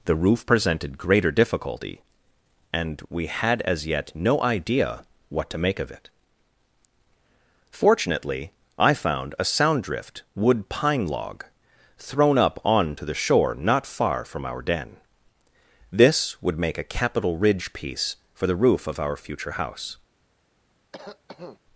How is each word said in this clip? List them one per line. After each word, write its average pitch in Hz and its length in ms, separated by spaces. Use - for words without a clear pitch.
The 85 100
roof 95 300
presented 82 520
greater 92 340
difficulty, 60 680
and 80 360
we 82 180
had 113 340
as 82 240
yet 76 300
no 104 260
idea 117 640
what 78 220
to 80 80
make 92 200
of 76 120
it. - 180
Fortunately, 76 800
I 139 160
found 71 420
a 92 80
sound 147 380
drift 64 400
wood 107 340
pine 143 380
log 53 360
thrown 143 400
up 92 260
on 92 300
to 73 120
the 76 80
shore 80 400
not 104 320
far 78 380
from 69 220
our 64 160
den; 69 340
this 120 480
would 87 180
make 82 200
a 78 140
capital 101 460
ridge 101 360
piece - 420
for - 140
the 90 100
roof 104 320
of 78 120
our 73 180
future 76 340
house. - 460